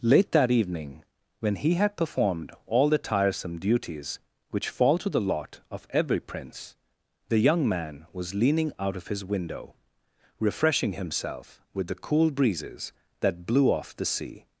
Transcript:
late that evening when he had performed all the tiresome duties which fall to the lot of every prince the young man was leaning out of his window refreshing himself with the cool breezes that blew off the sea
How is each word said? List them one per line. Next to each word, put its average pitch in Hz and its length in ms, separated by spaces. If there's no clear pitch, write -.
late 135 280
that 135 180
evening 85 540
when 104 160
he 151 180
had 202 200
performed 95 560
all 131 240
the 151 80
tiresome 98 600
duties 90 580
which - 180
fall 135 300
to 180 120
the 143 120
lot 87 380
of - 220
every 139 280
prince - 560
the 113 80
young 135 320
man 80 420
was 90 220
leaning 147 460
out 98 160
of 92 140
his 101 140
window 87 520
refreshing 110 540
himself 80 680
with 95 100
the 92 80
cool 156 380
breezes 82 600
that 87 260
blew 123 260
off 78 240
the - 80
sea 60 440